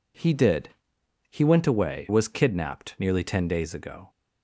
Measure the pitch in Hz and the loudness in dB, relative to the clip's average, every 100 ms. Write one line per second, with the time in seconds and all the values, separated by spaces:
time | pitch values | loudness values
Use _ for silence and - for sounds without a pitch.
0 | _ - 165 139 120 80 - _ _ _ | _ -2 0 4 2 2 -6 _ _ _
1 | _ _ _ - 151 170 160 110 85 69 | _ _ _ 0 4 4 4 0 -2 -4
2 | 71 107 107 - 143 90 76 65 - - | 0 0 0 0 0 0 -6 -8 -16 -6
3 | 95 92 107 95 85 85 82 82 - - | -2 -2 -2 -4 -2 -4 -4 -10 -14 -16
4 | 98 _ _ _ | -20 _ _ _